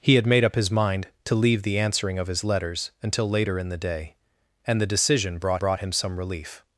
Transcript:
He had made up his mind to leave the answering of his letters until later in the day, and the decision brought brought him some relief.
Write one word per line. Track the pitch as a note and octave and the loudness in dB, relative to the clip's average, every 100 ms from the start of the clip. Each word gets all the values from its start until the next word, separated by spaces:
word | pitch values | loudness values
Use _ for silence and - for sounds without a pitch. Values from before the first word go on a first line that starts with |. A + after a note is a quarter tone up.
He | - | 6
had | C3 | 6
made | A#2 B2 | 6 4
up | A2+ | 4
his | A#2 G2+ | 2 0
mind | A2 G#2+ F#2+ F#2+ _ | 2 0 -2 -6 _
to | - | -2
leave | A2+ A#2+ A2+ | 2 4 2
the | G#2 G2+ | 0 0
answering | G#2+ - G2 F#2 | 0 0 -2 -4
of | F#2 | -4
his | F2+ | -4
letters | G#2 G2 F2 F2 - _ | -2 -2 -2 -6 -10 _
until | A2 A2 G#2 | -6 -2 0
later | G#2+ G#2 F#2 | 0 0 -2
in | F2+ | -4
the | F2 | -6
day, | F2+ D#2+ D#2+ _ _ _ _ _ | -4 -6 -8 _ _ _ _ _
and | - A2+ | -4 -2
the | G#2 | 0
decision | G2+ - C#3+ G2 F2 | 0 0 0 0 -4
brought | F#2+ F#2 | -2 0
brought | G2 F#2+ | 0 -2
him | F#2+ | -4
some | - G2 F2+ | -4 -6 -6
relief. | F#2 F2 D#2 - _ | -6 -8 -10 -18 _